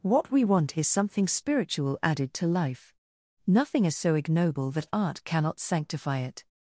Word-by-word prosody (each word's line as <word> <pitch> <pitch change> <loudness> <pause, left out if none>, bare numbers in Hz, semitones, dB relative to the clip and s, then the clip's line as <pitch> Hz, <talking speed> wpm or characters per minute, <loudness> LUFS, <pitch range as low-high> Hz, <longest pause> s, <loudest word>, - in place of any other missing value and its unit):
What 260 +9 +2
we 275 -1 +5
want 185 - +2
is 155 -2 +2
something 200 +1 +2
spiritual 170 - 0
added 145 -5 0
to 175 - -2
life. 170 -7 -2 0.5
Nothing 230 +3 +4
is 155 -4 0
so 170 -3 +1
ignoble 155 -3 0
that 155 +1 -5
Art 210 -5 -2
cannot 160 -1 -1
sanctify 150 -5 -3
it. 130 -1 -8
165 Hz, 165 wpm, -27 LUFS, 150-200 Hz, 0.5 s, we